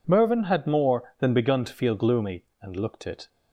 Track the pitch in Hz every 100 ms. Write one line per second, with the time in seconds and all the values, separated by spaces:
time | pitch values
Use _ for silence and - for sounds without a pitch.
0 | - 190 226 233 185 180 143 151 139 120
1 | - _ 131 120 120 131 117 - 123 104
2 | 117 120 101 87 _ _ 95 90 107 -
3 | 92 - - _ _